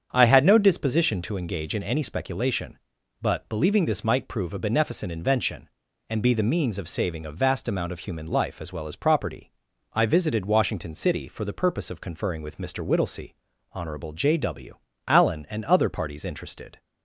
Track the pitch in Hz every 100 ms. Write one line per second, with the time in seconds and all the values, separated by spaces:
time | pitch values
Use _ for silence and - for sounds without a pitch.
0 | _ 127 120 131 151 220 202 - 135 139
1 | 160 95 - 95 87 87 78 107 90 135
2 | 139 90 - 90 127 - 69 - _ _
3 | _ _ 110 87 _ 110 170 202 147 101
4 | 110 127 - 113 87 95 104 127 151 -
5 | 95 82 90 131 - 73 - _ _ _
6 | _ 113 120 110 104 170 135 98 85 -
7 | 95 82 78 80 131 135 - 98 87 87
8 | - 82 80 123 78 - 80 85 78 -
9 | 156 156 87 - - _ _ _ _ -
10 | 113 170 165 113 98 107 107 101 85 80
11 | 185 90 65 - 101 - 185 - - 85
12 | 95 82 101 80 76 - 90 - 82 170
13 | 123 - - _ _ _ _ 95 82 76
14 | 78 78 139 160 95 69 60 - _ _
15 | - 156 143 80 73 107 107 175 113 -
16 | 76 73 92 76 - - 55 - _ _